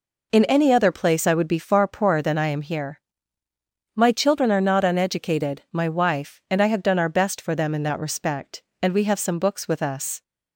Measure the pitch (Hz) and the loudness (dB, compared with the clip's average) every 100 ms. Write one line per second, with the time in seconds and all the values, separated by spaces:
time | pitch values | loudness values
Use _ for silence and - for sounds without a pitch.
0 | _ _ _ 220 220 277 294 247 196 - | _ _ _ 2 4 4 4 4 4 2
1 | 175 160 180 165 165 165 - 202 196 - | 0 2 2 0 0 -4 0 0 0 0
2 | 208 156 151 151 156 147 147 160 139 143 | 0 0 0 -2 -2 -4 -6 -6 -6 -12
3 | _ _ _ _ _ _ _ _ _ - | _ _ _ _ _ _ _ _ _ 2
4 | 240 233 277 302 247 202 190 190 185 180 | 2 4 0 2 2 2 2 2 2 0
5 | 185 170 - 156 143 139 _ 165 165 160 | -2 -4 -4 -2 -2 -6 _ -4 -4 0
6 | 175 143 143 - _ 190 208 220 196 180 | -2 -2 -6 -18 _ 0 2 2 0 0
7 | 165 180 190 - - 160 156 151 151 147 | 0 0 -2 -4 -6 -4 -2 -2 -4 -4
8 | 151 - 165 139 - - _ _ 185 190 | -6 -6 -6 -6 -10 -20 _ _ -2 0
9 | 208 202 - 170 190 - - 160 147 135 | 0 -2 -2 -2 -2 -4 -6 -4 -4 -6
10 | - - _ _ _ | -10 -10 _ _ _